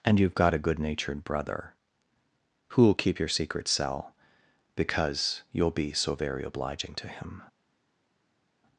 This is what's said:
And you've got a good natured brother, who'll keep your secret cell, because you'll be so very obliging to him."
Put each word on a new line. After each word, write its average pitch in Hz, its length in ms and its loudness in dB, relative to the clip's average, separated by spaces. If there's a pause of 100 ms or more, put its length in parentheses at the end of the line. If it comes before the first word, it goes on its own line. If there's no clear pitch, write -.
And 107 160 6
you've 92 160 4
got 87 180 6
a 78 120 -2
good 82 140 0
natured 76 440 -4
brother, - 520 -6 (960)
who'll 113 240 8
keep - 260 0
your 80 100 -2
secret - 400 -4
cell, 69 460 -4 (640)
because - 760 -2
you'll 85 200 2
be 76 200 -4
so 73 220 -2
very 69 300 -4
obliging 71 500 -8
to - 140 -12
him." - 340 -14 (1400)